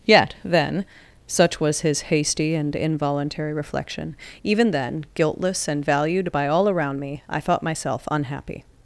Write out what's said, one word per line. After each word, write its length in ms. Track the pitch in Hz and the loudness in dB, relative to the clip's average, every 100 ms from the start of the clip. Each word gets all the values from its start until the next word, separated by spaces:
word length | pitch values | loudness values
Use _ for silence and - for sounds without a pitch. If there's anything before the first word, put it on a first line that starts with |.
| - | 8
"Yet, 260 | 208 - - | 6 6 -4
then," 420 | 190 170 143 170 196 - - - - | 2 2 2 -2 -6 -14 -20 -20 -6
such 320 | - 170 - | 2 4 4
was 220 | 151 151 | 0 0
his 280 | 156 143 - | 0 -2 0
hasty 460 | 156 147 - 156 | 0 0 -2 0
and 200 | 160 147 | 0 -2
involuntary 760 | - 156 151 147 143 143 - 151 | -2 -2 0 0 -2 -4 -4 -6
reflection, 640 | 151 147 - - - 160 151 - - | -6 -4 -6 -6 -8 -10 -10 -18 -6
"even 280 | - 208 233 | 0 4 4
then, 340 | 147 120 147 151 | 2 -2 -6 -6
guiltless 540 | - 156 - 185 185 - | 0 0 0 -2 -2 -4
and 180 | 147 | -2
valued 460 | 143 143 156 185 175 | 0 2 2 0 0
by 160 | 151 143 | -2 2
all 200 | 165 202 | 2 2
around 320 | 180 143 139 | 2 -2 -4
me, 220 | 139 143 - | -8 -10 -6
I 100 | 156 | -4
thought 220 | - - | 0 0
myself 460 | 160 160 147 127 - | 0 -4 -4 -4 -2
unhappy. 560 | 151 131 139 - - - - | -2 -2 -6 -10 -14 -16 -20